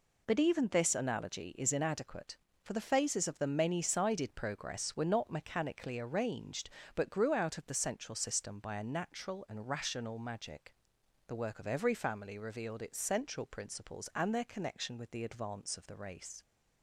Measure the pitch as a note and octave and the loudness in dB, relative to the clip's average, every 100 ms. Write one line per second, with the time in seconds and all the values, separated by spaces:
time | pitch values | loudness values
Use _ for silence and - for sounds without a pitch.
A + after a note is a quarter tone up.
0 | _ _ - A3 D#4+ E4 A#3 F3+ E3 - | _ _ 2 6 6 6 6 6 6 4
1 | C3 A2 A2 - F2 - C3+ C#3+ D#3 D3+ | 2 0 -2 -6 -8 0 2 4 2 0
2 | - - - - _ _ - G#3 - C4+ | -6 -10 -10 -16 _ _ -4 -4 4 6
3 | D4 G3 E3+ - C#3 C#3+ E3 F3 E3 F3 | 6 2 0 2 2 4 4 4 2 4
4 | G#3 G#3 C3 - A2 G2+ - - - - | 4 2 -2 -2 -4 -2 -6 -4 -4 0
5 | D#3+ G#3+ - D#3+ - F3 D3+ - C#3 A#2+ | 4 4 2 -6 -2 -2 -2 -4 -6 -4
6 | A#2 E3+ A#3+ B2 G#2 - - - - - | -2 0 0 -2 -6 -8 -8 -12 -4 0
7 | E3+ F#3+ B3+ C#4 E3 - - - C#3 A2 | 2 4 4 4 2 -2 -4 0 0 -2
8 | - A2+ - - - G2+ A2 G#2 G#2+ D#3 | -8 -4 -2 -2 -4 -8 -6 -4 -2 -4
9 | F3 - - F#3+ - A2 A2+ C#3 - B2+ | -4 -8 -6 -6 -8 -8 -2 -2 -2 -2
10 | A2+ A2+ A#2+ A#2 - D2+ - _ _ _ | -4 -4 -6 -6 -8 -12 -16 _ _ _
11 | _ _ - A#2 A2+ - G2+ C#3 A#3+ A#3 | _ _ -8 -2 -2 -2 -2 2 2 2
12 | B2+ G#2+ G2+ G2+ A2 A2+ A2+ A2+ A#2 - | 0 -2 -6 -6 -6 -4 -6 -4 -6 -4
13 | - G3+ C#4+ - A#2 - G2+ - - - | 2 2 0 -6 -6 -6 -8 -10 -10 -10
14 | - - F3+ A#3 A#3+ - D#3+ - - A#2+ | -6 0 0 0 -2 -4 -6 -4 -6 -6
15 | A#2 A#2 A2+ A#2 G#2 G2+ - - - G2 | -8 -6 -6 -4 -4 -4 -6 -8 -10 -10
16 | G2+ E2 - - _ _ _ _ | -10 -10 -12 -14 _ _ _ _